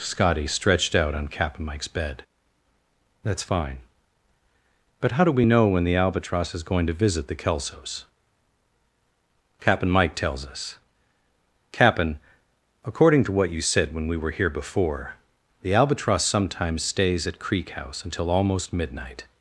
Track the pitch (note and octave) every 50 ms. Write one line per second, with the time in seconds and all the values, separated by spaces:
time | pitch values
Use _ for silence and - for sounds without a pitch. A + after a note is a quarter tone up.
0 | - - - - G#2 F2+ E2+ D2 D2+ D2+ - - - G#2 F2+ F2 - - - F#2
1 | D#2 D2 D2 D2+ D2+ D2 - - F2 D2+ - - D#2+ D2 D2 C#2+ - - _ F2
2 | D#2+ D2 C2+ - - _ _ _ _ _ _ _ _ _ _ _ _ _ _ _
3 | _ _ _ _ - A2+ F#2+ - - - G2 F2 D#2 C#2 C2+ C2 - _ _ _
4 | _ _ _ _ _ _ _ _ _ _ _ _ _ _ _ _ _ _ _ _
5 | - B2 A2+ C#3+ F3+ E3+ C#3+ B2 A#2+ A2+ A#2 A#2 A2 G2+ F#2 F2+ F2 F2 F2 F2+
6 | F#2 F#2+ F2+ F2 - - - F2 F2 - - F2 D#2+ - F#2+ F2+ E2+ E2 E2 D#2+
7 | G#2+ G#2 E2+ E2 D2 - D#2+ - - G2 E2 D2 - - - - - - - -
8 | - _ _ _ _ _ _ _ _ _ _ _ _ _ _ _ _ _ _ _
9 | _ _ _ _ _ _ _ _ _ _ _ _ - - G2 F#2 - F#2 F2+ F#2+
10 | F2+ E2 - - - D#2+ C#2 C2+ C#2 C#2 - - - - - _ _ _ _ _
11 | _ _ _ _ _ _ _ _ _ _ _ _ _ _ - - C3 A2+ - -
12 | F2 E2 D#2 - _ _ _ _ _ _ _ _ _ _ _ _ _ A#2 - -
13 | D#3+ E3 D#3 C#3+ A2 - G2 G2 F#2+ F2 E2+ D#2+ D#2 - - - E2 D2 D#2 D#2+
14 | D#2 E2 E2+ E2 D#2 D#2+ D2+ - G2 E2 C#2+ D2 C#2+ - - G#2+ F#2 D#2+ D2 C#2
15 | C#2+ - - _ _ _ _ _ _ _ _ _ - F#2+ F#2+ A2+ C#3 C#3+ D3 -
16 | - A#2+ G2+ F2 - - - G#2 G2 F2 - - F2+ E2+ E2 D#2+ - - - -
17 | G2 F2+ F2+ E2+ - F2+ - _ - - G#2+ F#2 E2+ - - D2+ D2 C#2 C#2 -
18 | - F2+ - - E2+ E2+ F2 F#2+ G2 G2 F#2+ F#2 - - - F2 E2 D2+ C2 C#2
19 | C#2 C#2 - - - _ _ _